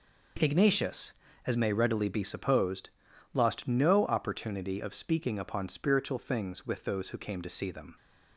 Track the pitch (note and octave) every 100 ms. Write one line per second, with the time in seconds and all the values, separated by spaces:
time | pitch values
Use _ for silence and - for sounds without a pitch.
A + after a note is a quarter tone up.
0 | _ _ _ - D3 D3 G#3 - F#2+ -
1 | - - - - - A#2+ A2+ G#2 A#2 A2
2 | G#2 G#2 F#2+ G2+ - B2+ F#2 F#2+ - _
3 | _ - _ C3+ A#2 - - B2 D3+ G3+
4 | - A2+ - G2 A2+ G2 F#2 G2 G#2 -
5 | - D#3+ B2+ G#2+ F#2+ G2+ F#2+ - D3 C#3
6 | C3 B2+ - B2 F#2+ F#2 B2 G#2 - G2
7 | F#2 - - F#2+ F2 - F#2+ E2+ D2 -
8 | _ _ _